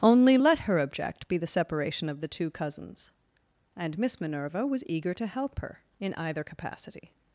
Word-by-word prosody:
Only 250 +4 +9
let 310 +4 +7
her 190 -5 +2
object 140 -1 -3
be 180 - +1
the 170 0 -4
separation 160 -2 0
of 145 -1 -6
the 160 - -5
two 165 +2 -4
cousins 150 -2 -9 0.7
and 165 +2 -4
Miss 245 -3 +1
Minerva 155 - -3
was 270 -2 -2
eager 170 +2 -2
to 225 +5 -4
help 265 +5 -5
her, - - -11 0.2
in 195 -1 -3
either 160 -2 -4
capacity. - - -12
170 Hz, 180 wpm, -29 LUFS, 155-230 Hz, 0.7 s, Only